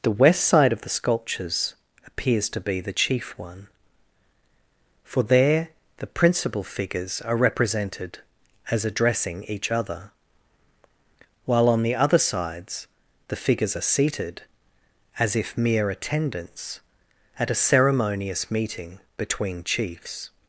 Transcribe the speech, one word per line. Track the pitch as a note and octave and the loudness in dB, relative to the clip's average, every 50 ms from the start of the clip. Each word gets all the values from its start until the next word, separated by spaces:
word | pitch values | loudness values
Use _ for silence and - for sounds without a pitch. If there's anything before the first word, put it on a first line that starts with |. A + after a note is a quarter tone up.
| - | 0
The | A#2 G#2 G#2 | 0 4 8
west | B2+ D#3 F3+ - - | 8 8 8 6 2
side | - - D#3 C#3+ B2+ A2+ | 4 6 6 6 6 2
of | - | 0
the | - - | -4 -8
sculptures | - - - C#3 A#2 A#2 - - - - F#2 F2 - - - - - _ _ _ _ _ _ | -8 -2 0 0 0 0 -2 -8 -8 -6 -6 -6 -4 -4 -4 -6 -8 _ _ _ _ _ _
appears | - _ - - C3 A#2+ G#2+ G2+ - | -14 _ -4 0 2 2 2 0 -2
to | - G#2+ | -6 -4
be | F#2 G2+ F#2+ F#2 | -4 -2 -2 -2
the | F2 G#2 F#2+ | -4 -4 -2
chief | - - - C3+ A#2+ - - - | -2 0 0 0 -2 -4 -8 -12
one, | - F#2 F2 F2 F#2+ G2 _ _ _ _ _ _ _ _ _ _ _ _ _ _ _ _ _ _ _ _ _ _ _ _ _ _ _ _ | -14 -14 -14 -14 -16 -20 _ _ _ _ _ _ _ _ _ _ _ _ _ _ _ _ _ _ _ _ _ _ _ _ _ _ _ _
for | - - C3+ | -2 0 0
there | A#2 A2 B2+ B2+ C3 C#3+ D#3 D#3+ E3 - _ _ _ _ _ | 2 4 6 6 6 4 2 0 -2 -6 _ _ _ _ _
the | - - | -12 -12
principal | - _ - E3+ E3+ F3 - - B2+ - G#2+ F#2 | -10 _ 4 4 4 4 2 -4 -2 -4 -4 -6
figures | - - - G2+ - - F2+ F#2 F#2+ - - | -6 -6 -6 -6 -4 -4 -6 -6 -6 -10 -10
are | - A2+ A#2 | -4 -2 2
represented | A#2 B2+ A#2 - - B2 G#2 - G#2+ G#2 F#2+ - - F#2 F2+ - - _ _ _ _ _ _ _ _ _ - | 4 4 2 4 2 0 0 0 -2 -4 -4 -6 -8 -10 -10 -10 -18 _ _ _ _ _ _ _ _ _ -4
as | A#2 A2 G#2 | -2 -2 -2
addressing | A2 G2+ - A#2 A#2+ A2+ - - F#2+ E2+ F2+ - | -2 0 2 2 2 2 0 -4 -6 -8 -8 -8
each | - G#2+ G2+ - - | -8 -6 -6 -4 -2
other, | A#2 A#2 A2+ - E2+ F2 G2 G#2 _ _ _ _ _ _ _ _ _ _ _ _ _ _ _ _ _ _ _ _ _ _ - _ _ _ _ | -2 -2 -2 -4 -6 -10 -10 -18 _ _ _ _ _ _ _ _ _ _ _ _ _ _ _ _ _ _ _ _ _ _ -20 _ _ _ _
while | - A#2+ A#2+ A#2+ | 0 4 4 6
on | A#2+ A#2 A2+ | 4 4 4
the | A2+ A#2 B2 | 2 0 2
other | A#2 C3+ D3 F3 D#3+ | 2 4 4 4 4
sides | - - - F#2+ F2 E2 E2 F2 F#2 - - - - _ _ _ _ _ _ _ _ | 4 2 -2 -2 -4 -4 -6 -10 -12 -12 -14 -14 -14 _ _ _ _ _ _ _ _
the | - A2 | -8 -8
figures | - - - B2 - A2 G2 - | -2 2 0 2 2 2 -2 -2
are | A2+ - - | -4 -2 -2
seated | - - C#3 D3+ - - F#2 E2+ E2+ - - _ _ _ _ _ _ _ _ _ _ _ _ _ _ | 0 2 0 0 0 -4 -6 -6 -8 -14 -20 _ _ _ _ _ _ _ _ _ _ _ _ _ _
as | - A#2 G#2+ G2 | -2 -2 0 0
if | A#2 G2+ - - | -2 -2 -2 -4
mere | - A#2 A#2 A2+ A2 G#2 G2+ | -2 0 2 2 0 0 -2
attendants | F#2+ - - - D3 D3+ D#3+ C#3 - F2+ E2+ - _ - - - - - _ _ _ _ _ _ _ _ _ _ _ | -4 -6 -6 -4 -2 -2 -2 -4 -4 -8 -10 -12 _ -16 -14 -14 -14 -16 _ _ _ _ _ _ _ _ _ _ _
at | - B2 A2+ | -4 -2 -2
a | A#2+ - | 0 0
ceremonious | - - - C3 C3 C#3 C#3 C3 A2 G#2 G2+ G2 G2 G2 F2+ - - - | 2 4 6 6 6 4 2 2 0 0 -2 -2 -4 -4 -4 -6 -4 -2
meeting | A2 A2 A2+ G#2+ - - F2 E2+ F2+ F#2+ _ _ _ | -2 -2 -2 -4 -6 -10 -12 -14 -16 -20 _ _ _
between | - G#2+ - - - G#2+ G2 F2+ F2 E2+ | -8 -6 -6 -4 -4 -4 -4 -4 -6 -6
chiefs. | - - - A2+ F2+ E2+ - - - - - - - _ _ _ | -4 -4 -2 -2 -4 -6 -10 -14 -14 -14 -12 -14 -16 _ _ _